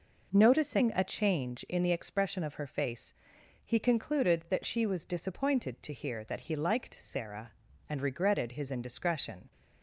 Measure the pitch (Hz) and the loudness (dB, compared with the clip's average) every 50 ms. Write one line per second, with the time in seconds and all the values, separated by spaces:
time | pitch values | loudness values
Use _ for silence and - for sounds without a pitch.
0 | _ _ _ - _ _ 185 196 208 233 269 311 294 - - 302 247 226 - - | _ _ _ -20 _ _ 6 8 8 8 8 6 2 2 2 2 2 2 2 0
1 | 190 - - - 214 202 185 151 127 123 123 - - - - 175 180 180 175 170 | -2 -2 -2 0 2 2 2 2 -2 -4 -6 -8 -8 -4 0 0 2 2 2 0
2 | - - _ 196 196 185 - 185 165 147 - - 147 135 - - 147 123 117 - | -2 -4 _ 0 0 0 -2 -4 -4 -4 -4 -6 -8 -4 -2 -2 -2 -2 -4 -6
3 | - - _ _ _ - - - - - - _ _ - 233 220 - 247 240 220 | -8 -10 _ _ _ -20 -20 -20 -20 -20 -20 _ _ -2 -2 2 4 2 2 2
4 | - - 302 294 247 185 170 160 - - 190 - - - - 233 226 208 190 170 | 0 0 0 2 4 4 2 2 2 -2 -2 -2 -2 -2 -2 0 0 0 0 -2
5 | - - 180 165 - 196 170 - - 285 285 247 - 143 131 - - - 143 - | -2 -2 -2 -2 -2 -4 -4 -2 0 0 0 0 -2 -4 -8 -6 -8 -8 -8 -6
6 | - 139 117 110 110 - 117 - - - 160 147 151 170 214 254 - - - - | -6 -6 -4 -6 -6 -6 -8 -8 -4 -4 -2 -2 0 0 0 -2 -2 -8 -10 -6
7 | - - - 135 113 107 104 107 117 113 _ _ _ _ - - _ - 151 135 | -2 -2 -2 -2 -2 -4 -8 -10 -10 -12 _ _ _ _ -20 -20 _ -6 -4 -2
8 | 135 139 131 - 180 202 202 160 123 117 123 143 143 135 139 123 117 120 - - | -2 -2 -2 0 2 2 2 2 0 -4 -4 -4 -4 -2 -2 -4 -4 -4 -6 -2
9 | - 175 165 147 - - 101 90 87 - _ _ _ _ _ _ | -2 -2 -2 -2 -4 -6 -6 -12 -16 -20 _ _ _ _ _ _